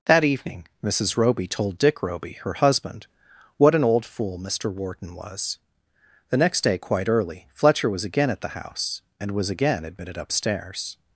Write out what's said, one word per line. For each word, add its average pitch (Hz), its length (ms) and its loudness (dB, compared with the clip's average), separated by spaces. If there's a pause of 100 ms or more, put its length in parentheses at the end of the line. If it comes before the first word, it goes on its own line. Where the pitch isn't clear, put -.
That 160 180 6
evening 107 440 -2 (140)
Missus 104 340 -2
Roby 117 320 2
told 101 300 -4
Dick 147 240 2
Roby, 87 320 -6 (100)
her 92 120 -4
husband, 135 520 0 (500)
what 151 180 8
an 156 80 2
old 113 220 4
fool 95 340 -6
Mister 95 320 -6
Wharton 92 420 -8
was. 85 460 -8 (720)
The 127 80 2
next 165 240 2
day, 98 160 2
quite 95 320 -2
early, 95 440 0
Fletcher 147 360 4
was 95 140 -2
again 131 280 0
at - 100 -4
the - 140 -8
house - 460 -10 (180)
and 101 120 -4
was 101 180 -2
again 101 360 -2
admitted 90 320 -10
upstairs. 90 800 -4 (180)